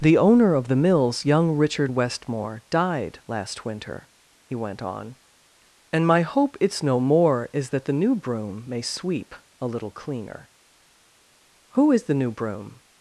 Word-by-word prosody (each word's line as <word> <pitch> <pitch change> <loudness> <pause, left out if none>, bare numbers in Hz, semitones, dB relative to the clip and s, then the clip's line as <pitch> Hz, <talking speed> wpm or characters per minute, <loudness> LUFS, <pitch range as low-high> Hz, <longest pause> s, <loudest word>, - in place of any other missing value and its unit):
"The 155 +2 +7
owner 215 -2 +7
of 130 -3 -1
the 130 - +1
mills 135 -6 +3
young 160 +3 +4
Richard 150 -2 +1
Westmore 115 -3 -4
died 165 -3 -1
last 110 -2 -7
winter," 110 -2 -10 0.4
he 130 - -9
went 105 -5 -8
on, 100 +6 -10 0.7
"and 160 +1 +2
my 165 +1 +6
hope 280 +10 0
it's 200 0 +1
no 130 -5 +1
more 140 -2 +3
is 140 -3 -4
that 135 -2 -2
the 145 +1 -1
new 230 +9 +3
broom 110 - -7
may 120 -2 -7
sweep 180 +6 -5 0.3
a 130 - -7
little 115 -3 -6
cleaner." 115 -1 -11 1.2
"Who 285 +4 +5
is 235 -5 +4
the 150 - -1
new 130 -4 0
broom?" 105 -2 -9
135 Hz, 160 wpm, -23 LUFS, 115-165 Hz, 1.2 s, The